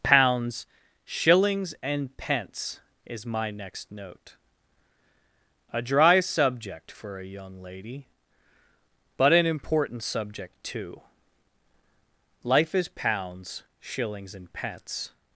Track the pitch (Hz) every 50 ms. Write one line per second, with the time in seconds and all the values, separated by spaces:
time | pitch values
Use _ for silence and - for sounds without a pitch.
0 | - - 143 139 135 127 127 123 120 120 113 - - _ _ _ _ _ _ _
1 | _ - - - - 160 170 185 196 202 196 196 190 165 - _ - 139 147 143
2 | 143 127 _ - - - 147 123 98 - - - - - - - _ _ _ _
3 | _ - 117 110 107 120 113 113 110 107 104 101 101 92 - - - _ 104 104
4 | 101 92 - _ _ - - _ _ _ _ _ _ _ _ _ _ _ _ _
5 | _ _ _ _ _ _ _ _ _ _ _ _ _ _ - 120 120 117 135 143
6 | 156 170 180 190 180 - - - 147 131 127 120 107 98 85 80 _ - - -
7 | - 104 98 95 95 95 95 95 95 95 95 92 92 92 92 95 95 113 127 143
8 | 135 _ _ _ _ _ _ _ _ _ _ _ _ _ _ _ _ _ _ _
9 | _ _ _ - 131 143 160 175 170 165 160 143 - - 160 156 143 - 123 117
10 | - - - 117 107 104 101 - 92 - _ _ - - - 120 98 87 - -
11 | _ _ _ _ _ _ _ _ _ _ _ _ _ _ _ _ _ _ _ _
12 | _ _ _ _ _ _ _ _ - 120 127 147 160 - - 190 175 - _ -
13 | - 117 110 101 95 90 90 92 90 - - - _ _ _ _ - - - -
14 | 120 107 104 101 98 92 92 95 90 - - - - 113 92 - _ - - -
15 | - - _ _ _ _ _